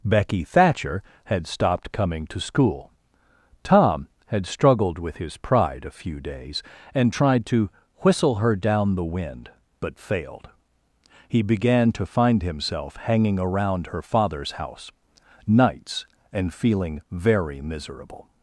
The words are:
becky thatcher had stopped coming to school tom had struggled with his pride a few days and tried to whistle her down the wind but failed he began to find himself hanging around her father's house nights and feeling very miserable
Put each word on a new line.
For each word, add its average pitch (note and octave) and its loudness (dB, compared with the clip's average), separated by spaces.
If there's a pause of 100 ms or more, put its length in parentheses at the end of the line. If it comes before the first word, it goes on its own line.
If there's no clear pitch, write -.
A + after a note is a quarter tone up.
becky G2+ 0
thatcher G2 2 (220)
had F2+ -2
stopped - -2
coming E2 -2
to - -10
school E2+ -2 (720)
tom G#2+ 4 (200)
had G2+ -4
struggled G#2 2
with E2+ -8
his D#2+ -8
pride E2 0
a - -10
few D2+ -10
days C#2 -10 (320)
and B2 4
tried C3 2
to A2 2 (280)
whistle F3 2
her A2 2
down G2+ 0
the F2+ -2
wind E2+ -6 (320)
but D#2 -8
failed - -6 (760)
he A#2 2
began A#2 2
to - -4
find A#2+ 2
himself D2 -6
hanging A2 0
around F#2 -2
her E2+ -8
father's E2+ -2
house - -12 (560)
nights G#2+ 2 (260)
and F#2 -4
feeling F#2 0 (100)
very F2 0
miserable - -12 (140)